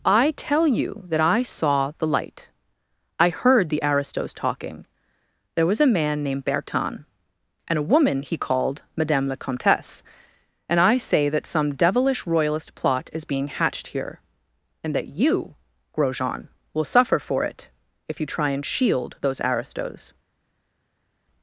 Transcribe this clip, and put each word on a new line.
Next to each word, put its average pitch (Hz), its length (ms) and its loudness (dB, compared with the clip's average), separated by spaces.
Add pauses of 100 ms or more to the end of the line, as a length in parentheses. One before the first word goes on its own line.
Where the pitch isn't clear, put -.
"I 233 280 4
tell 311 360 0
you 185 380 0
that 160 160 0
I 185 220 4
saw 143 560 0
the 160 80 0
light. - 420 -4 (680)
I 175 100 6
heard 214 400 2
the 151 140 0
aristos 143 500 0
talking. - 540 -6 (680)
There 165 140 2
was 214 120 0
a 269 160 4
man 151 280 0
named 139 200 -2
Bertin, 139 640 -4 (640)
and 165 100 0
a 151 100 -2
woman 185 360 2
he - 120 -2
called 131 460 -2 (140)
'Madame 147 320 0
la 135 80 -2
Comtesse,' - 680 -2 (680)
and 175 120 2
I 202 180 4
say 151 320 2
that 147 160 -2
some 147 300 -2
devilish 247 500 2
royalist 156 480 -2
plot - 400 -2
is 160 160 -8
being 139 180 -2
hatched - 460 -4
here, - 280 -6 (600)
and 151 120 -4
that 135 140 -2
you, 170 460 0 (380)
Grosjean, 131 540 -2 (260)
will 151 160 -2
suffer 240 300 4
for - 240 -2
it - 260 -8 (380)
if - 120 -8
you 160 60 -2
try 147 240 -2
and 139 160 -2
shield 143 560 0
those 135 200 0
aristos." - 720 -4 (1300)